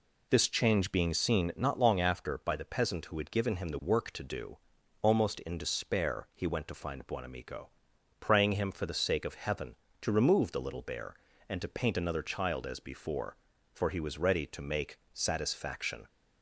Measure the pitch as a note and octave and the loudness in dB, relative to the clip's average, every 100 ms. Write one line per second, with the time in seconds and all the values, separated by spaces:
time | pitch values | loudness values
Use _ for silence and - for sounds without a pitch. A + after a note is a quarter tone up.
0 | _ _ _ A#2+ - - A#2 G#2+ F2+ F#2 | _ _ _ 4 4 2 4 4 4 2
1 | E2+ D#2 - A2 E2+ - B2+ - A#2+ F#2+ | 2 0 2 2 2 0 -2 4 4 6
2 | F2+ F#2 - C2+ - D2+ C#2+ - A#2+ E2+ | 2 0 -4 -4 -4 -4 -4 -2 0 -2
3 | - E2 D2 A2+ A#2+ F2+ F2 C#2+ C#2+ A2+ | -4 -6 0 0 0 -2 -2 -4 0 0
4 | - - C2+ C2 G1+ - _ _ _ _ | 0 -12 -8 -8 -8 -14 _ _ _ _
5 | G#2+ A2 G#2+ - - E2+ D#2+ - - G2 | 4 4 4 0 -6 -6 -4 -6 -2 0
6 | D#2+ A1 - _ F2 D#2 - - D#2 C2+ | 0 -2 -10 _ -2 -2 -4 -8 -8 -8
7 | - C#2 B1+ B1+ - A#1 - _ _ _ | -8 -8 -8 -12 -10 -12 -12 _ _ _
8 | _ _ - G#2 G#2 G2+ G2 - F2+ - | _ _ 4 6 6 2 -2 -2 -4 -2
9 | - D#2+ E2 - - G2+ B1+ - _ _ | 0 0 -2 -6 -4 -2 -4 -10 _ _
10 | - G#2+ B2+ G3 A2 C#2 C2 B1+ - A#1+ | 0 4 6 4 2 -2 -4 -6 -6 -8
11 | G1+ - _ _ - F#2+ F2+ - B2 F#2 | -8 -14 _ _ -8 -6 -4 -2 0 0
12 | E2+ D#2+ - - F#2 D2 B1+ C2 B1+ C2 | 0 -2 -4 -2 -2 -2 -4 -8 -10 -8
13 | - C#2+ G#1 - _ _ _ - E2+ F2+ | -4 -4 -4 -10 _ _ _ -2 -2 0
14 | D2+ D2+ F2 F2+ C#2+ - C#2+ D2 C#2+ - | -4 0 2 2 -2 -8 -2 -2 -2 -10
15 | _ - - D#2+ D2+ - C#2+ C2 - A#1 | _ -4 -2 -2 -4 -4 -8 -6 -8 -8
16 | G#1+ _ _ _ | -16 _ _ _